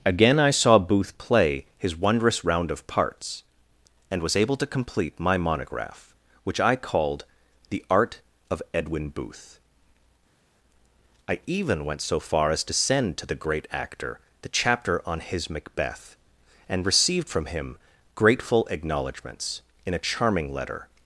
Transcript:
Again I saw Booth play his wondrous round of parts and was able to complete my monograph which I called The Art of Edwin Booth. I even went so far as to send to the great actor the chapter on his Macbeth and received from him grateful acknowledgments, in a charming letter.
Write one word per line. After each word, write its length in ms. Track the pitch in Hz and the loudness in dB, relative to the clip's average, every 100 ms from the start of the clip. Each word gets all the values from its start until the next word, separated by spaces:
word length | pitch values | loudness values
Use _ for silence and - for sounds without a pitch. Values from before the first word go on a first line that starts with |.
Again 340 | 98 90 110 151 | 0 6 6 8
I 100 | 143 | 4
saw 300 | 139 123 110 | 4 6 6
Booth 380 | 90 101 95 - | 6 2 2 -10
play 480 | - 117 82 69 - _ | 2 4 4 0 -8 _
his 180 | 95 | -6
wondrous 480 | 82 98 113 113 - | 0 0 4 2 2
round 280 | 85 85 85 | 0 0 0
of 160 | 80 - | -6 -2
parts 560 | - 78 - - - _ _ _ _ _ _ _ | 0 0 -4 -14 -14 _ _ _ _ _ _ _
and 140 | 95 | -4
was 120 | 80 | 0
able 220 | 98 110 139 | 0 0 0
to 80 | |
complete 540 | 139 135 123 - 80 - | -2 -4 -4 -2 -4 -2
my 180 | 87 92 | 0 2
monograph 720 | 85 78 65 60 53 - - _ _ _ | 2 -2 -4 -8 -8 -12 -20 _ _ _
which 160 | - - | -6 0
I 160 | 101 | 0
called 500 | 131 - 87 76 71 - _ _ _ _ | 0 0 0 0 -4 -10 _ _ _ _
The 140 | 101 - | -10 2
Art 340 | 95 120 - _ _ _ | 2 2 -4 _ _ _
of 140 | 90 - | -6 -2
Edwin 360 | 85 78 78 76 | -4 -2 -6 -4
Booth. 500 | - 58 - - - _ _ _ _ _ _ _ _ _ _ _ _ _ _ _ _ - | -8 -10 -14 -20 -20 _ _ _ _ _ _ _ _ _ _ _ _ _ _ _ _ -4
I 100 | 92 - | -4 -2
even 380 | 185 175 85 | -4 -2 -2
went 160 | 73 76 | -2 -6
so 180 | - 80 | -2 -4
far 320 | - 78 78 | 0 2 2
as 140 | 78 | 0
to 80 | - | -2
send 440 | - - 139 110 76 | -2 0 0 0 -4
to 80 | - | -8
the 100 | 92 | -6
great 320 | 80 78 - | -4 -4 -6
actor 480 | 69 62 - 64 - _ _ | -8 -8 -10 -10 -10 _ _
the 80 | - | -6
chapter 520 | - 120 120 - 85 - | -2 0 0 0 -2 -2
on 140 | 82 | -8
his 280 | - 90 - | -4 -6 -6
Macbeth 680 | 78 - - 69 - - - _ _ _ _ - | -10 -8 -4 -4 -6 -20 -20 _ _ _ _ -6
and 200 | 95 92 | -2 2
received 420 | - - 180 160 | 2 2 0 -2
from 160 | 87 | -4
him 320 | 76 80 67 76 _ _ _ | -2 -6 -8 -12 _ _ _
grateful 520 | - 107 127 - 117 - | 4 4 4 2 0 2
acknowledgments, 920 | 87 80 73 65 - 62 - - - _ _ | -4 -2 -4 -4 -8 -16 -12 -10 -10 _ _
in 100 | - | -6
a 40 | 87 | -4
charming 540 | - - 117 92 71 | -4 0 0 0 -2
letter. 360 | 69 64 50 - _ | -6 -8 -10 -14 _